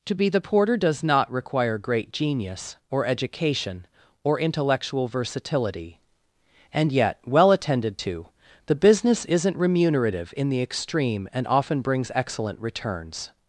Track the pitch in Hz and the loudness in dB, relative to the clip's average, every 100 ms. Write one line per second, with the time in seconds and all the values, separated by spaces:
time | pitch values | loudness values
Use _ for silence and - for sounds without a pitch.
0 | - 190 202 190 - 208 202 240 165 147 | -4 0 2 2 2 2 4 2 2 2
1 | 160 139 - 127 - 135 120 110 113 117 | 2 2 2 -4 -2 0 0 -2 -2 -2
2 | - - 151 135 92 92 - - _ 135 | -2 -4 -2 -2 -4 -8 -14 -18 _ -4
3 | 120 127 127 - 160 135 101 90 90 _ | -2 -2 -4 -2 -2 -2 -6 -10 -16 _
4 | _ _ 143 147 160 156 139 131 - 135 | _ _ -2 0 0 0 0 0 -2 -4
5 | 127 127 120 131 - 151 110 87 82 - | -2 -4 -4 -8 -4 -2 -2 -6 -14 -16
6 | _ _ _ _ _ _ _ - 156 131 | _ _ _ _ _ _ _ -2 2 2
7 | 104 - - 139 190 190 - 127 110 98 | 0 -2 0 4 6 4 2 0 -2 -4
8 | 101 85 85 _ _ _ - 147 202 214 | -6 -6 -10 _ _ _ -4 4 6 6
9 | 240 233 - 170 185 147 180 175 170 143 | 4 0 0 0 0 0 2 4 4 4
10 | 113 92 87 - 139 127 127 - - 165 | 2 -2 -8 -4 -2 -2 -2 -6 -4 -2
11 | 131 107 95 131 120 131 - 147 127 131 | 0 -2 -4 -6 0 0 2 -2 0 -2
12 | 120 127 127 - 107 95 113 - 117 90 | -2 -4 -4 -4 -6 -6 -8 -6 -6 -6
13 | 82 82 - _ | -8 -14 -16 _